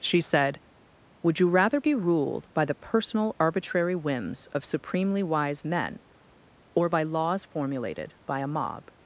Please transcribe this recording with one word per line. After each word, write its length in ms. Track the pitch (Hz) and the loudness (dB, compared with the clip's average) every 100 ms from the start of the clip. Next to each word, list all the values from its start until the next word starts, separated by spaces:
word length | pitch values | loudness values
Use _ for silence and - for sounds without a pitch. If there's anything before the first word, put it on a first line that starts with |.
She 180 | - 180 | 2 2
said, 400 | - 151 139 139 - - - _ - _ | 4 2 2 -2 -16 -20 -20 _ -20 _
"Would 160 | 170 160 | 0 4
you 80 | 180 | 4
rather 320 | 180 208 285 | 6 4 2
be 160 | 302 | 0
ruled 580 | 277 175 170 131 - - | 0 2 2 0 -4 -4
by 120 | - | -2
the 100 | 147 | -2
personal, 600 | 147 - 226 - 220 214 - | -2 0 -2 0 -2 -2 2
arbitrary 560 | 160 175 - 180 175 | 0 0 -2 -2 0
whims 520 | 180 147 127 90 - - | -2 -2 -2 -4 -8 -6
of 180 | 143 | -8
supremely 580 | - 156 - 185 190 196 | -4 -6 -2 -2 0 0
wise 400 | 185 156 147 143 | 0 0 0 -2
men, 400 | 151 170 87 - _ - - - _ _ _ | -2 -2 -2 -8 _ -20 -20 -20 _ _ _
or 140 | - 170 | 0 2
by 140 | 165 | 0
laws 420 | 156 160 160 190 | 0 0 0 -2
formulated 720 | - 156 139 135 107 76 - - | -4 -4 -4 -4 -6 -8 -10 -12
by 140 | - 139 | -6 -4
a 80 | 139 | -2
mob?" 440 | 151 101 - - - | -4 -4 -8 -14 -20